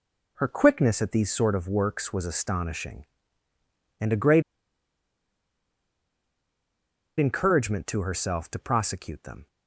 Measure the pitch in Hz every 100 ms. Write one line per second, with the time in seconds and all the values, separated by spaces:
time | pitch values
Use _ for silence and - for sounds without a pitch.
0 | _ _ _ - 135 - 294 285 123 -
1 | 110 110 104 - 110 98 87 101 101 -
2 | - 98 85 - - 90 85 80 - 53
3 | 71 _ _ _ _ _ _ _ _ _
4 | 110 110 135 160 - _ _ _ _ _
5 | _ _ _ _ _ _ _ _ _ _
6 | _ _ _ _ _ _ _ _ _ _
7 | _ - 139 - 190 170 113 104 - 110
8 | 92 90 98 85 - - - 117 104 95
9 | - 76 69 53 - _